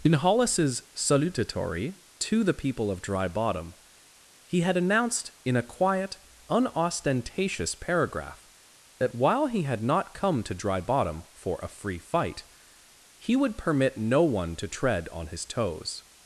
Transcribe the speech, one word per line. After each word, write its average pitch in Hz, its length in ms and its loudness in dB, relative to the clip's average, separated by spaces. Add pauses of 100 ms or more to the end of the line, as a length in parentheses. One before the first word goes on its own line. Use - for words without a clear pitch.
In 156 100 6
Hollis's 175 800 2
"Salutatory" 123 1000 0 (240)
to 226 240 0
the 180 120 2
people 117 340 -2
of 92 120 -4
Dry 95 260 0
Bottom 90 480 -2 (680)
he 180 180 0
had 180 140 2
announced 208 560 0 (140)
in 127 100 2
a 117 80 4
quiet, 190 540 -2 (320)
unostentatious 170 1300 0
paragraph 104 760 -4 (480)
that 127 180 -2
while 196 320 2
he 233 140 0
had 127 220 -2
not 143 300 0
come 165 300 0
to - 100 -6
Dry 95 280 -2
Bottom 90 500 0
for - 300 -4
a 92 60 -8
free 92 320 -8
fight, 104 440 -2 (720)
he - 200 0
would 269 220 0
permit 135 380 2
no 120 280 4
one 92 320 0
to 98 120 -6
tread 90 420 0
on 82 180 -8
his 85 180 -10
toes. - 580 -6 (220)